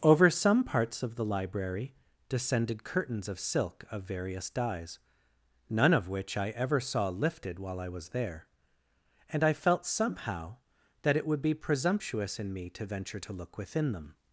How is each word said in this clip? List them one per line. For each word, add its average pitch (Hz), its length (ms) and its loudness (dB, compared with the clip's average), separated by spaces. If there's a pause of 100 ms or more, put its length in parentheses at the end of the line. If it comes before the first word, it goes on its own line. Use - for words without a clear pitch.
Over 156 280 10
some 220 320 4
parts 117 400 0
of 117 120 -6
the 117 100 -2
library, 98 680 -2 (340)
descended 117 560 0
curtains 113 460 -2
of 95 100 -6
silk - 520 -2
of 107 100 -6
various 92 480 -6
dyes, 92 480 -4 (720)
none 117 240 6
of 92 160 2
which 95 260 -4
I 101 140 0
ever 131 300 0
saw 110 300 0
lifted 95 500 -4
while 95 200 -6
I 90 80 -6
was 90 220 -8
there; 95 380 -4 (800)
and 151 140 2
I 156 100 6
felt 175 320 2
somehow 101 720 -2 (460)
that 147 140 2
it 147 100 -2
would 147 160 0
be 156 100 2
presumptuous 147 880 -2
in 101 120 -4
me 92 200 -6
to - 140 -6
venture 98 340 -6
to 98 160 -8
look 87 240 -10
within 143 340 -2
them. 78 240 -8 (180)